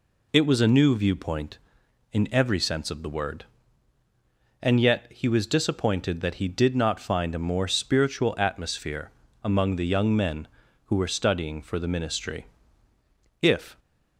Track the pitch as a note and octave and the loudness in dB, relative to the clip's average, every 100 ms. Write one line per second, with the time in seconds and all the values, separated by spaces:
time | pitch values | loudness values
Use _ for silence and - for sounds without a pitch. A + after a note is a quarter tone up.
0 | _ _ _ D3 D3 B2 A2+ B2+ D3 A#2 | _ _ _ 2 4 4 6 6 4 4
1 | G2+ F2+ - D#2 D2+ - _ _ _ _ | 2 0 -4 -6 -6 -14 _ _ _ _
2 | _ A2 G#2+ B2+ B2 F#2 - D#2+ - D2+ | _ -2 2 0 2 0 -2 -4 -6 -8
3 | D#2 D2+ D2 D#2 - _ _ _ _ _ | -6 -6 -6 -8 -18 _ _ _ _ _
4 | _ _ _ _ _ _ B2+ B2 A#2+ A#2+ | _ _ _ _ _ _ 2 4 4 2
5 | - - B2+ A2+ G2+ D#3 - D3 A2+ F#2 | -4 -4 0 0 2 0 0 -2 -2 0
6 | - E2+ F2 - F#2+ F2+ B2+ B2+ A2+ F#2+ | -2 -4 -4 -4 -6 2 2 4 0 -2
7 | - F2+ E2+ E2 E2+ F2+ F#2 - - C3+ | -2 -2 -2 -4 -2 -2 -2 -4 0 0
8 | C#3 - A#2 - G2 - E2+ - D#2 D2 | 0 0 -2 0 -2 -2 -10 -8 -8 -8
9 | D#2 _ _ _ G#2 G2 F#2+ F2+ F2 F#2+ | -12 _ _ _ -2 0 2 0 0 0
10 | G#2+ G#2+ F#2 D#2 D#2 _ _ _ _ G2 | 2 0 0 -4 -12 _ _ _ _ -2
11 | F2+ - A2 F2+ D#2+ D#2 - F2 F2 F2 | -2 0 0 0 -4 -8 -8 -6 -2 -2
12 | D#2 - - D#2+ - _ _ _ _ _ | -4 -6 -8 -10 -14 _ _ _ _ _
13 | _ _ _ _ E3 F#2+ - - _ _ | _ _ _ _ 0 0 -4 -20 _ _
14 | _ | _